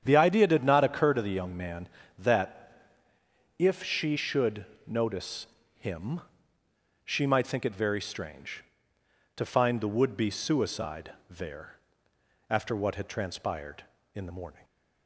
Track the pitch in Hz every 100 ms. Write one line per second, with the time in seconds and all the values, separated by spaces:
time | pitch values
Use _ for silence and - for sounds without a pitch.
0 | 127 147 175 208 196 156 131 143 139 -
1 | 147 127 101 95 90 90 90 85 90 -
2 | - - 104 110 95 - - - _ _
3 | _ _ _ _ _ - 185 185 - -
4 | 156 151 - 143 117 107 95 - - 113
5 | 113 95 - - - _ _ _ 104 82
6 | 101 165 - _ _ _ _ _ _ _
7 | - - 143 135 123 131 127 98 107 104
8 | - - 82 69 - - _ _ _ _
9 | _ _ _ - 117 127 123 120 104 110
10 | 131 107 110 - - 151 101 - 80 78
11 | - - _ 87 85 73 78 - _ _
12 | _ _ _ _ _ 110 - 107 101 104
13 | 98 - 92 - 104 82 73 - - _
14 | _ 104 90 90 85 73 _ _ _ _